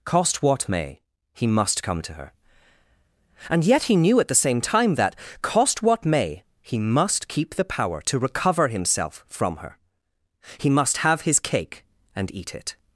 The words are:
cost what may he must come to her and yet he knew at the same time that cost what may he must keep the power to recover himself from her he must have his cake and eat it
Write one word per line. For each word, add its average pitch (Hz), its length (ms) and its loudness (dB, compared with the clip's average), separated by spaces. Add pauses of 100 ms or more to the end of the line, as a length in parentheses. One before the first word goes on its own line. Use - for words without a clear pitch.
cost - 380 0
what 139 260 0
may 78 320 -4 (340)
he - 120 -4
must 110 380 0
come 85 180 -4
to 80 120 -12
her 71 200 -16 (1160)
and 165 140 2
yet 247 200 4
he 226 120 2
knew 190 240 4
at 180 80 0
the 131 80 -4
same 123 260 2
time 214 340 2
that 98 200 0 (260)
cost - 420 0
what 226 220 2
may 117 380 0 (180)
he - 180 -4
must 123 480 0
keep - 280 -4
the 185 100 0
power 87 380 -4
to - 160 0
recover 160 480 0
himself 92 600 -2
from 87 300 -4
her - 200 -16 (800)
he - 120 0
must 139 280 2
have 160 240 2
his - 180 2
cake - 460 -4 (300)
and 98 180 -4
eat 92 220 -12
it - 200 -12 (200)